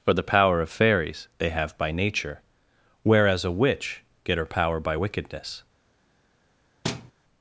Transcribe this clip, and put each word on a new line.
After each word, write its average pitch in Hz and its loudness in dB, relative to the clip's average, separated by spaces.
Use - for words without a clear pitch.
For 98 4
the 90 0
power 95 4
of 80 -4
fairies 92 0
they 85 -2
have 78 -6
by 78 -4
nature; 87 -4
whereas 104 4
a 90 -2
witch 110 -2
get 87 0
her 80 -2
power 82 0
by 78 -2
wickedness. - -6